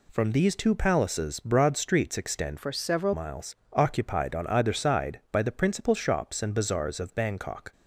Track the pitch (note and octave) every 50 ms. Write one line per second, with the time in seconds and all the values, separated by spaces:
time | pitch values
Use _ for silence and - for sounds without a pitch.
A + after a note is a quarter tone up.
0 | _ - - - A2+ A2 A2+ C3+ F3 G3+ - - - A3 G#3+ - - G3 F#3 D#3
1 | A2+ F#2 - - D#2 D2+ D2 - _ A#2 A2+ B2+ C#3+ D3+ C#3+ - - - F#3 D#3+
2 | G2 - - - - - - - E2 C#2+ D2 - - C#3 C3 - - - E3+ E3
3 | F#3 G3+ G3 E2 D#2+ - C2+ - - - - _ _ _ - - D3 - - -
4 | A#2 - - E2+ C#2 C2 C#2+ E2 F2 - G#2+ A#2+ A#2+ A2 G2 - - D3 C3+ E2+
5 | C#2 C#2+ - - _ _ - G#2+ A2 B2 - - F#3 F#3+ F#3+ - _ A#3+ A3 -
6 | - - G#2 C#2+ - _ - - A2+ G#2+ G#2 A2+ G#2 G#2 G2 E2 D2+ D2+ - -
7 | F2+ F2+ _ A#2 A2+ G#2+ G2 F#2 - - G#1+ - _ - _ _ _